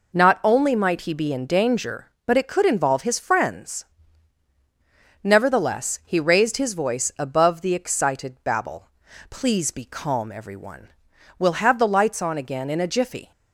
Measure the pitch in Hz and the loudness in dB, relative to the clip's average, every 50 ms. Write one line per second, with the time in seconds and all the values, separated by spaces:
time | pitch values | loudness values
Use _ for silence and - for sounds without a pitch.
0 | _ _ - 175 180 185 196 - - 214 226 262 285 285 254 214 202 185 175 170 | _ _ 0 4 6 6 4 4 2 2 4 4 2 2 0 0 0 0 -2 -2
1 | - 170 160 147 156 147 143 127 127 131 175 185 220 240 254 202 - - 110 - | -6 -8 -6 -4 -4 -4 -4 -4 -4 0 0 0 2 2 0 0 -2 -8 -10 -12
2 | - _ _ _ _ - 240 269 262 - - 359 403 381 254 180 147 135 135 135 | -16 _ _ _ _ 0 0 0 0 0 -2 2 2 2 2 2 2 2 2 0
3 | - 233 233 - - - 370 370 254 135 92 - - - - - - _ _ _ | 0 -4 -6 -6 0 0 2 2 2 -2 -4 -10 -16 -14 -14 -14 -14 _ _ _
4 | _ _ _ _ _ _ _ _ _ _ _ _ _ _ _ _ _ _ _ _ | _ _ _ _ _ _ _ _ _ _ _ _ _ _ _ _ _ _ _ _
5 | _ _ _ _ - 196 208 214 233 277 254 226 165 127 104 117 - - - - | _ _ _ _ 2 4 4 4 4 4 2 2 0 0 -2 -4 -6 -8 -8 -8
6 | _ _ - 170 147 160 175 190 220 226 - - 277 247 202 170 147 127 117 127 | _ _ -2 0 4 4 4 6 4 2 0 -4 -4 -4 -4 -4 -2 -2 -2 -2
7 | - - _ - 147 135 139 160 165 175 170 165 170 185 175 175 _ - - - | -4 -6 _ -6 -8 0 4 4 4 4 2 0 -4 -4 -4 -4 _ -6 -4 -2
8 | 151 139 135 - - 131 127 _ _ 135 113 110 - - 73 87 _ _ _ _ | -2 -2 -2 -4 -10 -14 -14 _ _ -4 -2 -2 -4 -8 -14 -16 _ _ _ _
9 | _ _ - - - _ - - - 262 220 190 156 - - 135 120 _ - - | _ _ -20 -20 -20 _ -12 -2 0 0 0 0 -2 -4 -6 -8 -16 _ -16 -10
10 | - 156 135 120 107 110 101 107 110 107 98 98 95 98 82 64 - _ _ _ | -4 -4 -4 -4 -4 -6 -12 -14 -14 -14 -16 -14 -14 -16 -16 -18 -20 _ _ _
11 | _ _ _ _ - - _ _ 180 180 165 - 208 233 254 233 240 214 196 196 | _ _ _ _ -20 -20 _ _ 0 0 0 4 2 2 4 4 2 2 4 2
12 | 208 220 214 - 185 165 160 151 131 135 135 131 131 139 151 165 180 175 - 240 | 2 2 -2 -4 -6 -4 -6 -6 -6 -6 -8 -6 -4 -4 -4 -4 -4 -2 -2 -2
13 | 254 240 - - - _ _ _ _ _ | -4 -4 -8 -16 -16 _ _ _ _ _